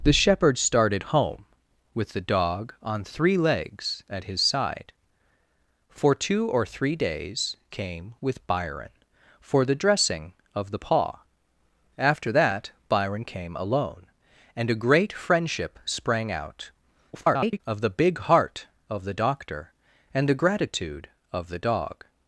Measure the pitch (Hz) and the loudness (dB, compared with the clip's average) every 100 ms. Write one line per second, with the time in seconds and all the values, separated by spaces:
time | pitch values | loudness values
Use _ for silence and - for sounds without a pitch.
0 | 147 143 196 196 160 127 - 120 110 101 | 6 6 4 6 4 4 2 4 4 2
1 | - 151 95 - - _ _ _ _ 120 | 0 0 0 -4 -16 _ _ _ _ -6
2 | 104 98 92 98 87 90 113 - 110 107 | -4 -6 0 0 0 -2 -8 -10 -6 -6
3 | 98 - 165 196 160 110 78 101 - - | -6 0 2 4 2 0 -4 -10 -10 -10
4 | _ 98 92 92 - 139 98 - - _ | _ -10 -6 0 0 2 -2 -6 -14 _
5 | _ _ _ _ _ _ _ _ _ - | _ _ _ _ _ _ _ _ _ 2
6 | 147 139 - 202 226 123 107 - 135 160 | 2 2 0 0 2 0 -2 -2 -4 0
7 | 110 76 82 - - - _ - 95 85 | -2 -4 -8 -6 -6 -8 _ -10 -8 -8
8 | 95 117 131 123 - 90 85 71 58 _ | -14 -6 -6 -6 -2 -2 -2 -8 -14 _
9 | _ _ _ _ - 139 131 139 196 202 | _ _ _ _ 0 2 2 2 2 4
10 | - 82 80 _ _ 104 101 101 - 160 | 2 0 -8 _ _ -8 -6 -8 0 2
11 | - - _ _ _ _ _ _ _ - | 2 -6 _ _ _ _ _ _ _ 0
12 | 135 151 120 127 147 98 - _ _ 107 | 0 0 2 2 2 0 -8 _ _ 0
13 | 98 104 117 92 85 87 95 131 107 65 | 2 -4 -8 -8 -8 -6 -2 0 -2 -8
14 | - _ _ _ _ - 113 110 120 151 | -20 _ _ _ _ -4 -2 0 4 4
15 | 208 - - 170 165 - 82 - - - | 4 -6 0 2 2 -4 -6 -8 -8 -6
16 | - 113 113 82 73 - - _ _ _ | -2 -2 -2 -6 -8 -14 -20 _ _ _
17 | _ - 165 139 214 208 - 107 110 98 | _ -2 2 2 0 -2 -4 -2 -2 2
18 | 175 165 - 165 92 - - _ _ 104 | 2 2 2 4 4 -6 -16 _ _ -6
19 | 95 95 117 143 - 73 85 _ _ _ | -6 0 0 -2 -8 -10 -12 _ _ _
20 | _ 135 139 139 170 202 156 - 85 73 | _ -2 0 2 2 0 -4 -4 -8 -10
21 | - _ _ 90 85 87 117 107 80 - | -14 _ _ -8 -6 -4 -2 -2 -4 -10
22 | - _ | -20 _